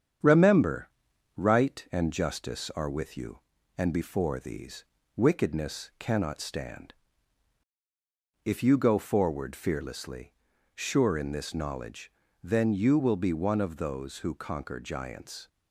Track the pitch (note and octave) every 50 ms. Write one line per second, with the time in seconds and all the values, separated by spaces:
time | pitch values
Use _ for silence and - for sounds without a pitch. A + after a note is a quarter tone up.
0 | _ _ _ _ - D3 D3+ E3 F3+ G3+ G#3 E3+ G2+ E2 C2 A#1+ - _ _ _
1 | _ _ _ _ _ _ _ - F2 G#2+ A2 A#2+ C3 C#3 _ - - _ - F2+
2 | E2+ D#2+ D2+ - E2+ D2+ - - - B1 B1 - - - - - D2+ D2 C#2 D2+
3 | D2+ - - C#2 A#1+ A1 G#1+ - _ _ _ _ _ _ _ - F#2 F2 D#2 F2
4 | D#2+ - - G2+ F2+ D#2 C2+ C2 - B1+ G#1+ G1+ - - - - _ _ _ _
5 | _ _ _ - G#2+ D3+ E3+ - - E2 D#2+ D#2 D2+ D2+ - - - - _ _
6 | - - A2+ G#2 F2+ D2+ D2 - - - - D#2+ C2 A#1+ - - - - - _
7 | _ _ _ _ _ _ _ _ _ _ _ _ _ _ _ _ _ _ _ _
8 | _ _ _ _ _ _ _ _ _ A2+ G2+ - - B2 C#3 C3 B2 A#2+ G#2+ F#2+
9 | - - - G#2 F#2+ E2+ D2 C#2+ C2+ C#2 - - - F#2+ D#2+ C#2+ C2 C2 B1+ -
10 | - - C2 B1 B1 - _ _ _ _ _ _ _ _ _ - - - - C#3+
11 | B2+ G#2+ E2 D2+ D2 C#2+ D2 D2 C#2 - - E2 D2+ D2 C2+ B1+ A#1+ A1+ - -
12 | - - _ _ _ _ _ _ - F2 G#2+ A2+ A2+ A2+ G#2 F#2+ G#2 B2+ C#3+ D#3
13 | C3+ B2 G#2+ F2 F#2+ F#2+ E2 D#2 F2 G2+ G#2+ G#2+ G2+ F2 D#2 - E2+ D2 C2+ C2+
14 | C#2 C2+ - - - F2 D#2 _ - - D#2+ D2 C#2 - B1+ B1 A#1+ - D#2 C2+
15 | C2 B1+ G#1+ - - - - - - _ _ _ _ _